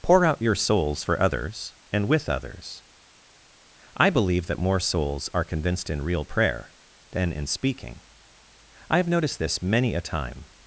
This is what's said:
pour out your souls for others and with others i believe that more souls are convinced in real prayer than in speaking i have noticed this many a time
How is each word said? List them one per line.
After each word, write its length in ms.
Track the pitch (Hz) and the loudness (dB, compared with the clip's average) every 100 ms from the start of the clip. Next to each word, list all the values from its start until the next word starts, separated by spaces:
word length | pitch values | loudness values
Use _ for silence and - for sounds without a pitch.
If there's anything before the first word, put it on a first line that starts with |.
pour 240 | - 180 | 6 6
out 160 | 175 - | 6 2
your 140 | 113 | 2
souls 480 | 98 - 107 73 73 | 2 2 2 2 -2
for 180 | - 87 | -2 2
others 560 | 95 60 71 - - - - | 2 2 -4 -8 -14 -16 -6
and 160 | 104 101 | -2 2
with 220 | 151 - | 0 0
others 540 | 69 60 - - - - - - - - - - - - - - - | -4 -6 -14 -16 -18 -20 -20 -20 -20 -20 -20 -20 -20 -20 -20 -18 0
i 120 | 170 | 2
believe 360 | 160 95 90 85 | 4 2 2 0
that 120 | - | -2
more 220 | 92 95 | 2 0
souls 500 | - 87 73 71 - | 0 -2 -2 -4 -2
are 100 | 90 | -4
convinced 460 | 82 80 82 90 - | -2 -2 -2 -2 -4
in 120 | 73 | -4
real 220 | 78 85 | -2 -2
prayer 480 | 76 - 101 58 - - - - - | -2 0 0 0 -12 -20 -20 -20 -8
than 220 | - 90 | -2 -2
in 160 | 76 73 | -2 -6
speaking 540 | - 131 - 60 - - - - - - - - - - | -2 -4 -4 -12 -16 -20 -20 -20 -20 -20 -20 -20 -20 -2
i 80 | 175 | 0
have 100 | 175 | 2
noticed 320 | 170 160 - | 0 0 -2
this 220 | 78 - | -4 -2
many 340 | 90 113 127 82 | 0 2 2 -2
a 60 | |
time 460 | - 78 64 62 - - | -2 -4 -4 -10 -16 -20